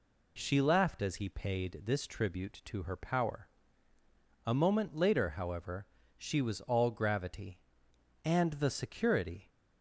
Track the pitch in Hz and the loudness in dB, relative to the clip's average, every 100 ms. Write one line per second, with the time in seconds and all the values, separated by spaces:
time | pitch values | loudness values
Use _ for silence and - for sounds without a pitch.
0 | _ _ _ - - 139 139 180 185 - | _ _ _ -10 2 4 6 4 2 0
1 | 98 - 98 - 101 95 92 76 101 139 | -2 -2 -6 -4 -2 -2 -2 -4 -2 -2
2 | - - 104 90 95 - - 104 85 92 | -2 -2 -2 0 -8 -10 -8 -8 -6 -8
3 | - 131 113 - - _ _ _ _ _ | -4 -2 -2 -4 -16 _ _ _ _ _
4 | _ _ _ _ - 127 170 208 196 151 | _ _ _ _ -2 2 4 2 -2 2
5 | 185 175 90 78 90 87 - 92 - _ | 4 4 2 -2 -4 -4 -4 -8 -8 _
6 | _ _ - 151 120 101 - 120 120 107 | _ _ -2 0 0 -2 0 2 2 2
7 | 107 104 90 - 98 - _ _ _ _ | 0 0 -2 -8 -12 -14 _ _ _ _
8 | _ _ 156 170 170 147 143 - - - | _ _ 0 2 2 2 -2 0 -8 -2
9 | 233 156 85 90 - _ _ _ | 2 2 0 -8 -14 _ _ _